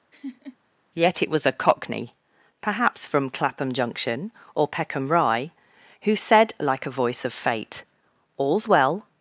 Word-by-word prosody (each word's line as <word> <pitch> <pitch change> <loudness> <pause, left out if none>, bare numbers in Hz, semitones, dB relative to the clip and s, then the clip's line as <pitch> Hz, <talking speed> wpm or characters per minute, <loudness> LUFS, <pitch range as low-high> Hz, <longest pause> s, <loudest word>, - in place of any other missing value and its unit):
Yet 170 -1 +2
it - - +1
was 155 -2 0
a 135 - +5
cockney, - - -1 0.5
perhaps 215 +3 +1
from 140 -3 -1
Clapham 140 0 -3
junction 125 - -3 0.2
or 150 -1 +2
Peckham 140 -4 -4
Rye, 155 -3 +2 0.5
who 215 +1 +2
said, 220 +1 +5
like 135 -1 -1
a - - -4
voice 125 -2 -1
of - - -3
Fate, - - -4 0.5
"All's 150 +11 0
well." 170 +1 +4
145 Hz, 135 wpm, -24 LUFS, 130-185 Hz, 0.5 s, a